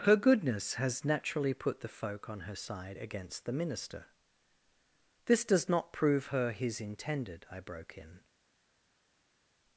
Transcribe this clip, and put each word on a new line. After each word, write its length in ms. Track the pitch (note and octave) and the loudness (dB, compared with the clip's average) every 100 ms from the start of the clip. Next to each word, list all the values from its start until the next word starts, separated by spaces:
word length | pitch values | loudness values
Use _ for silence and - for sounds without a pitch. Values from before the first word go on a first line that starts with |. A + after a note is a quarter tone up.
Her 120 | - | 8
goodness 600 | G#3 C4 B3 D3+ G#2 - | 8 8 6 4 0 -4
has 300 | - C3 B2 | -2 -2 0
naturally 480 | C#3+ D3+ - D3+ C#3 | 0 0 0 0 0
put 280 | C3 C#3 - | 0 -2 -2
the 60 | A2+ | -10
folk 400 | - G#2+ G#2 - | -6 -6 -6 -8
on 140 | G#2 | -8
her 140 | F2+ | -8
side 420 | G2 - G2 F#2 | -10 -8 -8 -8
against 500 | G2 A2 G#2 F2 - | -10 -8 -8 -8 -10
the 60 | - | -6
minister."" 540 | C#3+ E3+ G#2 - E2+ - _ _ _ _ _ _ _ _ _ _ _ | -4 -2 -4 -8 -12 -14 _ _ _ _ _ _ _ _ _ _ _
This 180 | - A#3 | 2 2
does 240 | - F#3 - | 6 2 4
not 240 | F3 - | 0 -2
prove 360 | - D3+ C#3+ - | 0 2 2 0
her 260 | C#3 A#2+ | -2 -2
his 260 | G#2+ B2 A2 | -2 -4 -4
intended," 680 | G#2 G#2 - D3 G#2+ E2 - | -8 -8 -6 -4 -6 -10 -12
I 80 | F#2+ | -14
broke 380 | F#2+ E2+ E2 - | -10 -12 -12 -16
in. 240 | E2 F2+ _ _ _ _ _ _ _ _ _ _ _ _ _ _ _ | -18 -20 _ _ _ _ _ _ _ _ _ _ _ _ _ _ _